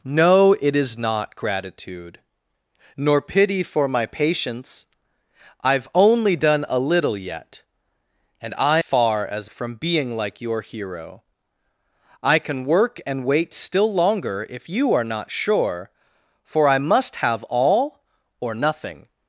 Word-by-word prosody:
"No 180 +8 +6
it 145 -6 -1
is 130 -5 +1
not 110 -2 -3
gratitude." 95 -3 -8 0.7
"Nor 145 +1 +2
pity 195 +1 +1
for 145 -5 -1
my 120 -3 0
patience? 140 -4 -3 0.7
I've 135 0 +1
only 205 0 +5
done 150 -2 +2
a 130 - 0
little 145 -4 +1
yet, 90 -4 -12 0.8
and - - -10
I 155 +2 +3
far 115 -9 +1
as 105 0 -7
from 120 +2 -9
being 145 -5 -2
like 105 +1 -6
your 115 -2 -4
hero. 95 -6 -11 1.0
I 160 - +5
can 140 -4 -7
work 200 - +2
and 135 -2 -5
wait 150 +5 0
still 205 +3 +1
longer 175 - -1
if 125 +4 -13
you 245 +10 0
are 120 - +2
not 110 -2 -7
sure, 95 - -1 0.5
for 155 -2 +2
I 135 -1 +4
must 250 - +1
have 115 -2 -1
all 195 - +1 0.4
or - - -5
nothing." - - -4
140 Hz, 135 wpm, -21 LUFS, 115-170 Hz, 1.0 s, No